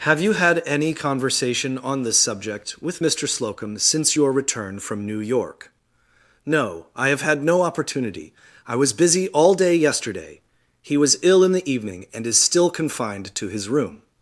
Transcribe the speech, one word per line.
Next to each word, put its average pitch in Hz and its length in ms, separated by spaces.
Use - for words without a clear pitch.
"Have 151 140
you 196 120
had 170 340
any 147 300
conversation 131 800
on 131 240
this 113 160
subject 104 640
with 170 220
Mister 147 260
Slocum 104 520
since - 360
your 143 180
return 113 460
from 104 300
New 107 120
York?" 107 520
"No, 113 400
I 131 120
have 139 140
had 151 220
no 175 200
opportunity. 120 680
I 117 80
was 135 180
busy 175 360
all 170 260
day 180 180
yesterday; 104 680
he 143 140
was 143 240
ill 185 220
in 185 80
the 185 160
evening, 107 460
and 113 140
is 113 100
still 175 320
confined 107 640
to 104 140
his 101 200
room." 113 360